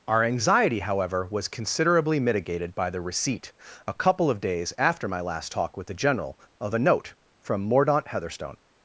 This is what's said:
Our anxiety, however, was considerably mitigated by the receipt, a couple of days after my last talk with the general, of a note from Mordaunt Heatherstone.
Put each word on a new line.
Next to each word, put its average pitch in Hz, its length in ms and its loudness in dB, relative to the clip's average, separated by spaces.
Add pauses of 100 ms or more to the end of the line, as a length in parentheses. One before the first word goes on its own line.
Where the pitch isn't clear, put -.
Our 110 160 4
anxiety, 127 560 4
however, 92 500 0
was 101 180 -4
considerably 156 720 2
mitigated 87 540 0
by 90 160 -2
the 90 120 -4
receipt, 90 520 -4 (340)
a 110 60 -6
couple 180 360 2
of 107 120 0
days 87 360 -2
after 147 300 0
my 92 140 -4
last 85 320 -6
talk - 240 -2
with - 120 -8
the 98 60 -8
general, 95 460 -2 (200)
of 104 140 -4
a 113 60 0
note 139 360 2 (260)
from 101 280 -2
Mordaunt 143 400 4
Heatherstone. 85 500 -8 (280)